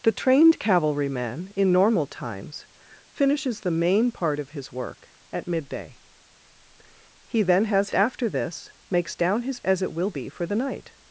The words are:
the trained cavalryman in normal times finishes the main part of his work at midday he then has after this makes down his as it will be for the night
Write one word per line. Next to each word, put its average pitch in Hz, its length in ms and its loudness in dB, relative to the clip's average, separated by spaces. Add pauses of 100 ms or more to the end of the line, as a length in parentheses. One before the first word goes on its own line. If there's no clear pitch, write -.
the 226 80 4
trained 294 480 4
cavalryman 147 960 0
in 196 160 2
normal 185 360 4
times 117 580 -10 (460)
finishes 277 480 0
the 165 180 -2
main 196 340 2
part 151 280 -2
of 143 100 -8
his 143 220 -10
work 127 380 -8 (220)
at 180 160 -6
midday 139 520 -6 (1300)
he 226 160 0
then 185 220 4
has 202 280 0
after 226 360 0
this 147 420 -6 (180)
makes 175 240 0
down 190 280 0
his 247 220 -6
as 190 160 0
it 170 140 -4
will 180 160 -2
be 127 180 -6
for 170 180 -6
the 196 100 -2
night 247 360 -6 (200)